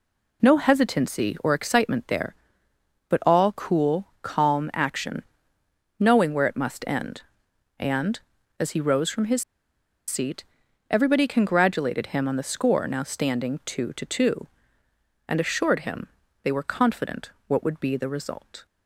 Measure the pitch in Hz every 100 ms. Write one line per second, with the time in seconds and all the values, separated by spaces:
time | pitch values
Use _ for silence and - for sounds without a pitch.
0 | _ _ _ _ 240 302 - 269 254 -
1 | 127 - 107 - 156 147 - 240 226 131
2 | - 87 - _ _ _ _ _ _ _
3 | _ 170 - 170 196 - - 170 147 160
4 | - _ - - 151 147 151 - - -
5 | - - _ _ _ _ _ _ _ _
6 | 208 240 165 147 139 - 127 - - 135
7 | - - _ _ _ _ _ _ 139 135
8 | 165 233 _ _ _ _ 160 165 147 135
9 | 160 - 214 247 - _ _ _ _ _
10 | - - 131 - _ _ _ _ _ 214
11 | 269 277 277 - 202 175 185 175 139 -
12 | - 139 135 135 - - 254 185 - 131
13 | 139 - 143 123 123 147 - - 120 -
14 | - - 254 - - _ _ _ _ _
15 | _ _ - 160 165 - 330 - - -
16 | - _ _ _ 139 139 - - 143 -
17 | - - - _ _ 139 160 156 135 135
18 | 135 143 - - _ - _ _